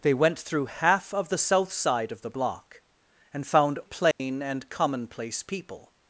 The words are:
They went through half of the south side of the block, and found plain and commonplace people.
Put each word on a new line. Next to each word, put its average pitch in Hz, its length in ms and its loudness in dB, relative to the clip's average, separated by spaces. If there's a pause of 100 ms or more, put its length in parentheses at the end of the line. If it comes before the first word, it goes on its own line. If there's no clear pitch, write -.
They 147 120 4
went 156 260 4
through 147 260 -2
half 180 480 0
of 202 160 -4
the 180 80 -2
south 190 340 2
side 120 400 0
of 107 100 -10
the 117 80 -8
block, 117 520 -6 (520)
and 143 120 -6
found 147 380 4
plain 135 600 0
and 135 260 -6
commonplace 123 760 -4
people. 165 500 -10 (160)